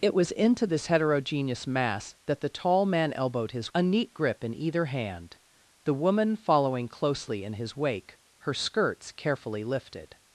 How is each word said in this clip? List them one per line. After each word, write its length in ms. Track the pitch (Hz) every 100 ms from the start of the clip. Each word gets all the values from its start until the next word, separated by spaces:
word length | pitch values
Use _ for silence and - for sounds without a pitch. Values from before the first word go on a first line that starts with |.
It 120 | 202
was 160 | 185 175
into 340 | - 220 240
this 220 | 214 156 -
heterogeneous 800 | 165 156 143 135 147 135 123 -
mass 480 | 131 123 104 - -
that 160 | - 190
the 80 | 143
tall 360 | - 180 185
man 280 | 196 170 156
elbowed 380 | - 131 120 110
his 200 | 127 110
a 80 | 175
neat 320 | 180 214 233
grip 300 | - 143 107
in 100 | 113
either 320 | 113 156 170 160
hand; 500 | 131 107 87 85 - _ _ _ _
the 100 | -
woman 420 | 139 175 208 214 214
following 520 | - 151 139 127 120
closely 560 | - 147 139 - 104
in 100 | 98
his 220 | 107 113 135
wake, 420 | 147 101 - - _ _
her 160 | -
skirts 580 | 131 - 220 160 90 -
carefully 520 | - 156 135 117 107
lifted. 520 | 110 131 - 98 78 - _